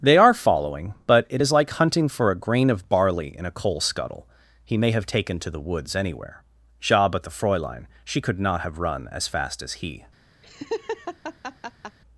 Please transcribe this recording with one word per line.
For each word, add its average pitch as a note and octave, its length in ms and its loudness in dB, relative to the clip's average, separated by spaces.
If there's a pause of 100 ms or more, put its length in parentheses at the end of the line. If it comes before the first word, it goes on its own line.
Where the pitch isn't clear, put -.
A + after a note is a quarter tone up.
They C#3+ 140 8
are A3+ 160 8
following, D2+ 600 0 (100)
but A#2+ 240 6
it C3+ 140 0
is C#3 100 2
like D3 200 2
hunting D#3+ 360 2
for A2 240 2
a F2+ 60 -2
grain B2+ 320 2
of G2 180 -2
barley F2+ 500 2
in F2 80 -8
a F2 60 -6
coal D#2+ 300 -4
scuttle. - 480 -6 (340)
He A2+ 140 -4
may A2+ 140 2
have A2 140 -2
taken F#2+ 340 -4
to F2+ 100 -8
the D#2 100 -10
woods D#2 340 -6
anywhere." F#2+ 520 -6 (360)
"Ja G2+ 280 4
but F#2 140 -2
the E2+ 60 -12
Fräulein. D#2 560 -4 (200)
She - 160 -4
could F#2+ 180 -4
not F#2+ 220 0
have E2 180 -10
run C#2 320 -4
as - 160 -8
fast - 340 -6
as C#2 120 -12 (100)
he!" D2 220 -12 (2000)